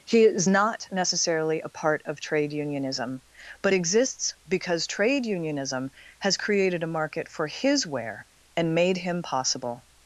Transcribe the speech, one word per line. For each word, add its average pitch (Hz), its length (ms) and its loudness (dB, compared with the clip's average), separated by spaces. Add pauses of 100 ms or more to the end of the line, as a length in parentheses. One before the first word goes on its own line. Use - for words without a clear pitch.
He 226 180 6
is 196 260 6
not 196 460 2
necessarily 165 680 0
a - 80 -10
part 156 360 0
of 151 160 -8
trade 151 320 0
unionism, 135 720 -4 (400)
but 196 120 4
exists 190 600 0 (120)
because 170 400 -2
trade 254 380 0
unionism 139 680 -4 (280)
has - 180 2
created 190 460 0
a 165 40 -2
market 160 420 -4
for 156 180 -4
his 269 400 0
ware, 113 400 -8 (300)
and 165 180 2
made 180 240 2
him 175 240 -4
possible. 127 600 -4 (240)